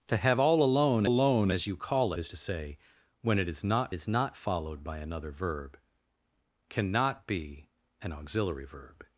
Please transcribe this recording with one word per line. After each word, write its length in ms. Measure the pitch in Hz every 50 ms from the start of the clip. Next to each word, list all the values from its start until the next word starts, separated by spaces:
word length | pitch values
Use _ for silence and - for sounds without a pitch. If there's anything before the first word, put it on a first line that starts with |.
| _
To 100 | - 120
have 220 | 104 87 131 127 120
all 220 | 135 156 165 160
alone 440 | 147 131 131 139 147 143 123 113 104
alone, 480 | 123 123 123 135 139 131 113 104 95
as 180 | 92 90 -
you 80 | 101 95
call 380 | - - - 139 135 127 101 82 85
is 120 | 80
to 100 | - -
say, 400 | - - - 95 82 76 73 73 _ _ _ _ _ _ _ _ _
when 180 | - 117 107 98
it 100 | 90 87
is 140 | 80 - -
not 320 | 98 107 120 127 - 92
is 140 | 85 -
not 300 | - 107 120 135 - -
followed 460 | - - 107 92 82 78 78 78 71
by 160 | 71 78 78 78
another 320 | 76 78 82 80 76 76
verb, 460 | 71 73 92 87 78 73 69 69 - _ _ _ _ _ _ _ _ _ _ _ _ _ _ _ _ _ _ _
cannot 580 | - 120 101 92 98 120 131 135 131 - _
be 420 | - 104 87 78 73 71 71 71 _ _ _ _ _ _ _
an 120 | - 95
auxiliary 520 | 78 73 73 73 - 110 104 92 76 69 69
verb." 400 | 69 - 69 67 - - _ - _ _